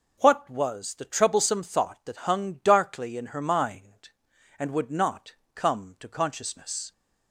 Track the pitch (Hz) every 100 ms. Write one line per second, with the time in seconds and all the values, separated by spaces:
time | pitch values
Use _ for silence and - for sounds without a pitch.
0 | _ _ 277 277 - 127 135 104 101 -
1 | 131 - 214 208 - 202 - - 107 -
2 | - - - 190 196 151 202 202 185 -
3 | 120 120 120 147 147 170 123 98 98 _
4 | - _ _ _ _ _ 143 147 123 156
5 | 185 - - _ _ - 170 117 95 92
6 | 113 - 160 - - - - - - _
7 | _ _ _